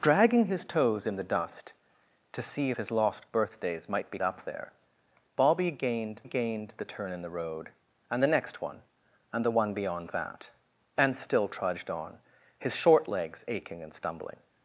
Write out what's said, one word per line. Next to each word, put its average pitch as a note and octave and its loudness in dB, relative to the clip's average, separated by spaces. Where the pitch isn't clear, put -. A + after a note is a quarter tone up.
Dragging A3+ 6
his F3+ -4
toes A#2 2
in G#2 0
the F#2+ -4
dust F2 -4
to - -6
see C#3 -2
his G#2+ -6
lost G#2+ 0
birthdays F#2 -2
might G2+ -4
be G2 -8
up F#2 -2
there, - -10
Bobby E3 4
gained A#2 -2
gained A2+ -4
the G#2 -6
turn G2 -6
in F2 -8
the F2 -8
road, E2 -6
and B2 0
the C3+ 6
next D3+ 0
one, D2+ -8
and A#2 -2
the A#2 4
one G#2+ 2
beyond F2 -4
that, - -8
and C3+ 2
still A2 0
trudged F2+ -4
on, E2+ -6
his - -4
short D#3+ 6
legs F2 -4
aching E2+ -6
and D#2 -14
stumbling. - -8